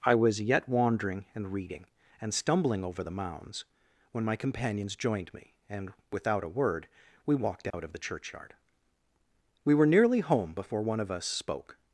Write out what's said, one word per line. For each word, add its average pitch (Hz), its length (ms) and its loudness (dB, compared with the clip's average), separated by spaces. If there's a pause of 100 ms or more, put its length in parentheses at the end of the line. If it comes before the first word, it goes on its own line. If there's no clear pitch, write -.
I 120 120 6
was 113 260 4
yet 113 260 0
wandering 110 580 0 (100)
and 98 180 -6
reading, 90 320 -8 (340)
and 107 140 -6
stumbling 147 500 2
over 90 200 -6
the 82 80 -6
mounds, 92 540 -8 (460)
when 113 140 -4
my 110 100 2
companions 107 600 -4
joined 104 360 -2
me, - 220 -20 (160)
and, 98 220 -8 (200)
without 104 320 -2
a 85 60 -8
word, 90 380 -2 (400)
we 147 80 4
walked 107 320 -4
out 87 160 -6
of 78 100 -12
the - 60 -12
churchyard. - 560 -12 (1120)
We 147 80 6
were 151 120 8
nearly 226 360 6
home 90 320 0
before 104 280 -4
one 110 200 -2
of 95 100 -4
us 87 140 -4
spoke. - 540 -6 (140)